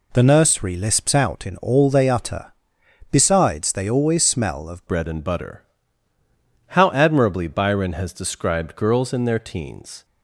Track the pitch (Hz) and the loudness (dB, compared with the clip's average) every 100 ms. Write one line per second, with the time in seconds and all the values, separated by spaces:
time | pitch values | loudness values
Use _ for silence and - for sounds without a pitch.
0 | _ 123 127 151 160 - 95 87 107 - | _ 2 6 6 4 0 -4 -6 -4 -4
1 | - 143 113 - 98 90 - 131 139 135 | 0 0 -2 -6 -12 -10 0 2 4 2
2 | 131 123 - - - _ _ _ _ _ | 2 0 -4 -12 -14 _ _ _ _ _
3 | - 139 - 196 139 76 - - 98 127 | -2 2 4 4 2 0 -6 -4 -2 0
4 | 151 165 - - 104 69 80 85 - 87 | 0 0 0 0 -4 -4 -12 -16 -4 -4
5 | 82 80 82 85 50 - _ _ _ _ | -2 -6 -4 -6 -8 -16 _ _ _ _
6 | _ _ _ _ _ _ _ 180 185 127 | _ _ _ _ _ _ _ 2 2 4
7 | 156 151 113 90 85 85 101 101 92 82 | 4 4 2 0 -4 -2 0 0 -2 -4
8 | 90 - 92 - 98 82 80 - 107 123 | -8 -8 -10 -6 -4 -2 -6 -4 0 0
9 | 127 127 120 113 - 92 69 50 50 - | 0 -2 -2 -2 -4 -10 -10 -14 -18 -20
10 | _ _ | _ _